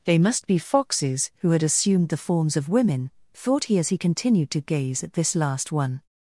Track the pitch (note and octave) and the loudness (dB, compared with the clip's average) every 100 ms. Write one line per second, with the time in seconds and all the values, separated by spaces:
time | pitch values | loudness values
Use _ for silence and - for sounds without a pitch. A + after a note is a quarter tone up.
0 | - E3+ F#3 - - F3+ - C#4 - - | 4 4 4 0 0 -2 2 0 0 -2
1 | C#3 C3 - _ F3 E3 D#3 - G3+ F#3+ | -2 -2 -6 _ 0 2 2 0 2 2
2 | E3 D#3 - F3 D#3 D3+ C#3+ A3+ A3+ C3 | 0 -2 -2 0 0 -2 0 0 2 0
3 | C3 - - - B3 C#4 - G3 D#3 F#3 | -6 -12 -20 -10 -2 -2 2 0 0 0
4 | F3 E3 B3+ G#3 D3 D#3 - D3+ C3 C3 | 0 0 2 2 2 -4 -2 -2 -2 -6
5 | E3 - D#3+ E3+ D3 C3+ - D3+ C3+ C3 | -6 -4 -2 0 0 -2 -4 -2 -2 -6
6 | _ _ | _ _